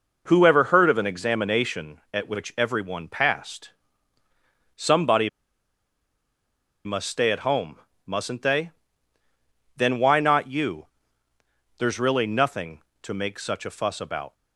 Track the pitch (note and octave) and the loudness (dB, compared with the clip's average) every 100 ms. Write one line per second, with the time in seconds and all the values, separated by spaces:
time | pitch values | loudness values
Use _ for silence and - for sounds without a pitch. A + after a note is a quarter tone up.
0 | _ _ - F3 F3 D3 C3 F3+ F3 A2+ | _ _ 2 6 8 6 4 4 4 2
1 | G2+ F2 A#2 A2+ G2+ A2 B2 - D2+ D2 | 0 -2 -2 0 0 0 -2 -6 -12 -18
2 | _ G#2 G2+ G#2 - - A#2 A#2 F#2 F2 | _ -8 -6 -8 -8 -4 -2 -2 -6 -10
3 | E2 - C#3+ A2 - - - _ _ _ | -10 -2 -2 -2 -10 -18 -20 _ _ _
4 | _ _ _ _ _ _ _ _ - D#3+ | _ _ _ _ _ _ _ _ 0 2
5 | D3 A2 A2 _ _ _ _ _ _ _ | 4 2 0 _ _ _ _ _ _ _
6 | _ _ _ _ _ _ _ _ G#2 G2 | _ _ _ _ _ _ _ _ -8 -6
7 | - - A#2 G2+ C3 C#3 E2 C#2+ _ _ | -6 -2 0 0 -2 -2 -4 -14 _ _
8 | - F#2+ - B2 C3+ C#3+ E3 _ _ _ | -6 -6 -6 -4 -2 -2 -4 _ _ _
9 | _ _ _ _ _ _ _ - B2 B2 | _ _ _ _ _ _ _ -2 0 4
10 | C3 D3+ D3+ D3 - C3+ C3+ D#2 - _ | 4 4 4 2 0 -6 -4 -6 -16 _
11 | _ _ _ _ _ _ _ _ A#2+ A2+ | _ _ _ _ _ _ _ _ -4 0
12 | B2+ C3 G#2+ A2 C#3 - E2 D#2 _ _ | 0 0 0 0 0 -2 -10 -14 _ _
13 | - G2 G2+ G2+ - G2+ G2+ - G#2 - | -10 -6 -6 -8 -8 -8 -8 -6 -6 -6
14 | E2 D#2 C#2+ _ _ | -10 -10 -10 _ _